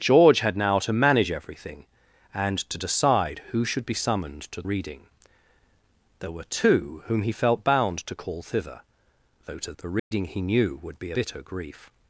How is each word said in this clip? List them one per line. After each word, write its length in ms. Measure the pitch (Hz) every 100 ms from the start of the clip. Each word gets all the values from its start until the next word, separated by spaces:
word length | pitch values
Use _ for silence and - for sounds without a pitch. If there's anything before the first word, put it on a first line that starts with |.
George 380 | - 139 170 127
had 180 | 110 98
now 220 | 104 98
to 120 | -
manage 380 | 113 143 131 87
everything, 560 | 78 - 82 - 73 - _ _ _ _
and 240 | 101 98 98 -
to 80 | 85
decide 640 | 90 - 143 117 80 - -
who 140 | 117
should 220 | 117 -
be 80 | 117
summoned 480 | - - 104 78 73 -
to 120 | -
reading. 460 | 92 101 80 67 - _ - _ _ _ _ _ _ _ _ _
There 100 | 92
were 260 | 82 - -
two 460 | 226 131 73 78 -
whom 180 | 113
he 80 | 104
felt 320 | 107 120 117
bound 340 | 135 139 107 85 -
to 80 |
call 300 | - - 85
thither, 380 | - 113 73 62 _ _ _ _ _ _ -
though 120 | 76
to 140 | - -
the 120 | 87
reading 360 | 98 _ 107
he 160 | 92 101
knew 400 | 92 117 104 69
would 160 | 82 76
be 140 | 90
bitter 280 | 85 - 71
grief. 480 | 65 92 78 - - _